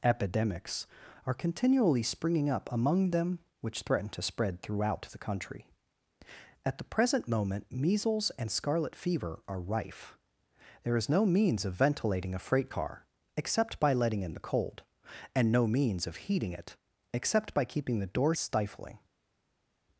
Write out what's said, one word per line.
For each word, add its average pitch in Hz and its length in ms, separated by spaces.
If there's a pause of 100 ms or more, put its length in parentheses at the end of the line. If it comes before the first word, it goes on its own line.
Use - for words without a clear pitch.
Epidemics 110 840 (400)
are 127 60
continually 180 680
springing 147 480
up 117 220
among 160 400
them 170 260 (220)
which - 220
threaten 104 280
to - 140
spread 95 400
throughout 104 400
the - 160
country. - 480 (1000)
At - 140
the 131 40
present - 440
moment 104 420
measles 208 640
and 113 180
scarlet 151 460
fever 90 520
are 95 120
rife. - 580 (640)
There 120 160
is 113 120
no 170 140
means 175 420
of 92 100
ventilating 95 580
a 92 60
freight 131 320
car, - 380 (300)
except - 440
by 147 120
letting 117 300
in 85 120
the - 40
cold, - 440 (520)
and 117 160
no 120 160
means 110 400
of 82 80
heating 127 380
it, - 240 (360)
except - 400
by 139 120
keeping 127 340
the 95 80
doors 147 300
stifling. - 640 (1000)